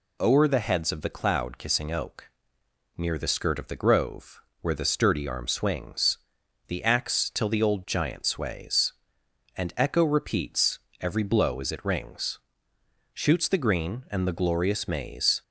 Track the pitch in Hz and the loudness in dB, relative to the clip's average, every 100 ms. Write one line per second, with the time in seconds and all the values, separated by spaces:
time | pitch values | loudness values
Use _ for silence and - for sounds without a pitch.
0 | _ _ 98 139 151 131 110 87 80 80 | _ _ 4 6 6 2 2 0 0 -4
1 | 82 - 104 82 62 - - - 76 82 | -4 -2 0 0 -2 -8 -4 -2 -2 -4
2 | - - - _ _ _ _ _ _ - | -4 -10 -20 _ _ _ _ _ _ -4
3 | 85 80 78 - 85 73 73 71 107 104 | -2 -2 -2 -2 -2 -2 -6 -2 2 4
4 | 64 53 - - _ _ 87 73 69 - | 2 -8 -16 -20 _ _ -4 -2 -2 2
5 | 110 76 71 62 60 - 104 78 57 - | 2 2 -2 -4 -4 -2 -2 -2 -8 -2
6 | - - _ _ _ _ _ 87 113 120 | -2 -2 _ _ _ _ _ -4 0 0
7 | - - - - 107 107 107 104 90 92 | 0 -4 -4 -2 0 2 2 0 -2 -2
8 | 76 50 - - 71 52 - - - - | -2 -2 -6 -4 -6 -8 -4 0 -2 -4
9 | _ _ _ _ _ - 90 - 139 170 | _ _ _ _ _ -4 -4 0 0 2
10 | 160 147 - 101 69 - - - _ _ | 4 2 0 -2 -2 -2 -2 -2 _ _
11 | 90 104 101 113 78 64 69 78 98 85 | -2 -2 2 4 4 0 -6 -4 -2 -2
12 | 57 - - - _ _ _ _ _ _ | -4 -8 -8 -8 _ _ _ _ _ _
13 | _ - - 170 - 185 123 90 82 120 | _ -2 2 2 2 0 2 2 0 -4
14 | - 98 92 87 87 85 92 104 - 78 | -4 0 0 2 2 2 2 0 -2 -4
15 | 57 60 - - _ | -4 -2 -2 -2 _